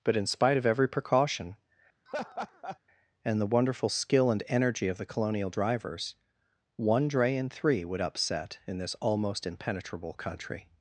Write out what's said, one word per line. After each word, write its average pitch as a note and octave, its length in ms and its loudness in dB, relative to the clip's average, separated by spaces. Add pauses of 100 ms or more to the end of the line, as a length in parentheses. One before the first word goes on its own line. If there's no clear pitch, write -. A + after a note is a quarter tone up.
But A2+ 140 2
in G#2 80 0
spite C3+ 320 2
of B2 100 0
every B2 220 4
precaution, B2+ 680 0 (1700)
and G#2+ 180 0
the G#2 40 2
wonderful A#2+ 440 2
skill C3 420 4
and G#2 160 2
energy B2 400 0
of F#2 100 -2
the G#2+ 80 -8
colonial G#2+ 440 -2
drivers, G#2+ 680 -2 (600)
one A#2 320 4
dray C3+ 280 2
in C3 140 -4
three B2+ 340 0
would F2+ 180 -4
upset - 680 -4
in F#2+ 100 -6
this F#2 180 -6
almost G#2+ 500 -2
impenetrable F2 680 -6
country. - 560 -10 (120)